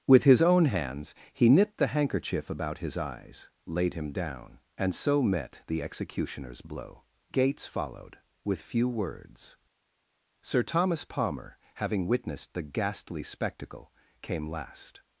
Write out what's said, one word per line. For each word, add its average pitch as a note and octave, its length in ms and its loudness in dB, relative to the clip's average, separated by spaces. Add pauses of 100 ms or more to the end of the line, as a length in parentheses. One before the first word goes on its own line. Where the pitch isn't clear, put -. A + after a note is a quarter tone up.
With C3 160 10
his C3 180 8
own F3 240 6
hands D2+ 480 -2 (200)
he A#2+ 160 6
knit F#3 280 6
the C#3 100 2
handkerchief A2+ 640 -2
about D2+ 300 -4
his E2 180 -4
eyes, A#1+ 520 -8 (160)
laid E2+ 280 0
him D#2 180 -4
down, B1+ 480 -8 (180)
and F#2 180 0
so C#3+ 260 0
met F#2 460 -2
the D#2+ 160 -2
executioner's D2 800 -6
blow. C2+ 420 -12 (280)
Gates C3+ 340 0
followed, A1 520 -8 (260)
with G2 180 0
few A#2+ 280 0
words. C#2 680 -8 (840)
Sir B2 220 0
Thomas E3+ 420 0
Palmer, D2 520 -4 (180)
having F#2+ 320 -2
witnessed F#2+ 460 -4
the F2 100 -6
ghastly F#2+ 600 -6
spectacle, - 680 -8 (300)
came D#2 280 -4
last. - 520 -10 (180)